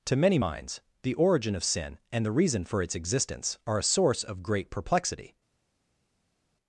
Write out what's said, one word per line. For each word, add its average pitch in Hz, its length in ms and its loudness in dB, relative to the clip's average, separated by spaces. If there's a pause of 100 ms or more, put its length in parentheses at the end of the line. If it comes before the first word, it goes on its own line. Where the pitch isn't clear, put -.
To 131 100 2
many 170 240 4
minds, 71 440 -2 (220)
the 127 120 0
origin 147 420 4
of 85 80 -4
sin 73 340 -4 (140)
and 113 120 0
the 107 60 0
reason 127 320 2
for 98 180 -2
its 87 140 -4
existence 87 720 -4
are 107 120 0
a - 140 0
source 180 300 2
of 95 200 -8
great 98 280 -2
perplexity. - 640 -2 (1300)